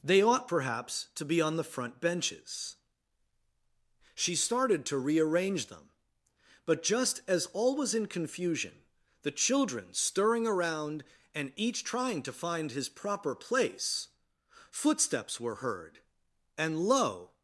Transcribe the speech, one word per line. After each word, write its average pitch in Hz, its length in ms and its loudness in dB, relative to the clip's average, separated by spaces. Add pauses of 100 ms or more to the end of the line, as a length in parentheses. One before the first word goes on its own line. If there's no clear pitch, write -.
They 185 180 6
ought 240 280 4
perhaps 131 680 -2
to 156 100 -8
be 165 160 2
on 156 160 0
the 156 60 -2
front 123 360 -8
benches. - 760 -4 (1400)
She 180 200 -2
started 226 500 2
to 143 120 -2
rearrange 160 680 2
them, 82 220 -18 (760)
but 165 180 2
just 247 440 0
as 180 200 2
all 247 280 2
was 269 180 0
in 220 120 2
confusion, 170 680 -4 (480)
the 147 100 -2
children 143 640 0
stirring 226 540 2
around, 156 560 -2 (300)
and 143 220 -4
each 226 280 -2
trying 240 380 -2
to 131 100 -8
find 160 400 -4
his 131 180 -4
proper 202 460 -4
place, - 720 -2 (640)
footsteps - 680 0
were 117 160 -2
heard, 95 440 -6 (580)
and 160 220 0
lo! 170 520 2 (120)